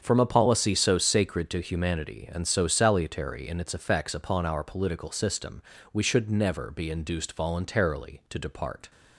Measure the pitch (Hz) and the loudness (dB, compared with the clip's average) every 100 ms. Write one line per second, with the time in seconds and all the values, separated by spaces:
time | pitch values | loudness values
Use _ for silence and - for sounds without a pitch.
0 | - 120 120 120 113 117 110 92 - 90 | 4 4 6 4 4 4 2 2 4 4
1 | - 107 98 87 82 90 - 90 87 82 | 4 2 2 -2 -4 -6 -4 -2 0 -2
2 | 69 53 - 82 85 - 85 - 113 98 | -4 -12 -10 -6 -2 2 2 4 6 4
3 | 78 - 69 - 67 85 - - - 90 | 0 -4 -6 -6 -6 -6 -6 -8 0 0
4 | - 87 - 92 82 78 - 92 95 82 | 0 -8 -2 0 0 -2 -4 -2 -2 -2
5 | 80 - 104 - - - - - - 104 | -6 -2 -2 -2 -8 -12 -18 -20 -6 -2
6 | 101 127 107 107 101 73 58 73 80 80 | 2 2 2 2 2 -2 -8 -6 -4 -4
7 | 76 82 - - 82 85 92 113 87 71 | -2 -4 -4 -4 -2 -2 0 2 2 0
8 | - - _ - - - - - - _ | -8 -18 _ -8 -8 -6 -6 -8 -18 _
9 | _ | _